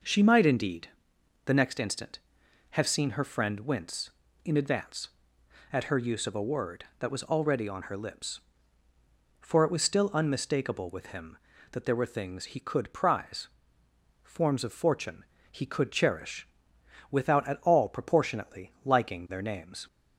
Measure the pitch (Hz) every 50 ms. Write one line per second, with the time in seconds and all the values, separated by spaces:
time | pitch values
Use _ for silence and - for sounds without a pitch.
0 | _ - - 208 202 220 233 233 190 151 127 110 107 95 85 82 - - _ _
1 | _ _ _ _ _ _ _ _ _ - 135 139 131 - - - 117 98 - -
2 | 110 - - - _ _ _ _ _ _ _ _ _ _ - - 147 - - -
3 | 147 135 110 143 135 - - - 110 104 104 101 107 139 139 104 82 - - -
4 | - - _ _ _ _ _ _ _ 180 151 147 139 143 135 104 - - - -
5 | - - _ _ _ _ _ _ _ _ _ - - _ - 135 - - 151 131
6 | 120 120 113 104 - 110 98 107 104 117 151 139 104 85 87 - - - _ _
7 | - 117 135 127 - - 160 156 151 151 143 120 107 101 98 95 90 - 101 98
8 | 107 101 - - - - - - _ _ _ _ _ _ _ _ _ _ _ _
9 | _ _ _ _ _ _ _ _ - - - 160 156 - 180 156 - - - 202
10 | 202 202 - 151 160 151 139 120 - _ 151 139 131 - 107 - 92 85 82 92
11 | - - - 92 82 82 82 _ _ _ _ - - _ - 123 - - 120 117
12 | 123 - - 113 98 90 90 92 - - - 135 _ - - 143 110 - - -
13 | - 180 143 98 - - - - - - _ _ _ _ _ _ _ _ _ _
14 | _ _ _ _ _ _ - - 170 147 139 120 - 110 - - - 165 143 -
15 | - - 85 90 - _ _ _ _ _ - - 135 - - - 139 - - -
16 | 175 139 92 - - - - - - _ _ _ _ _ _ _ _ _ - -
17 | - _ 139 139 127 - 147 143 135 139 143 - - 175 170 151 110 101 - -
18 | - - - 139 - - - 110 - - - 95 92 - _ _ _ 131 131 123
19 | 113 - 98 87 90 87 95 92 101 110 104 87 80 90 98 - - - _ _
20 | _ _ _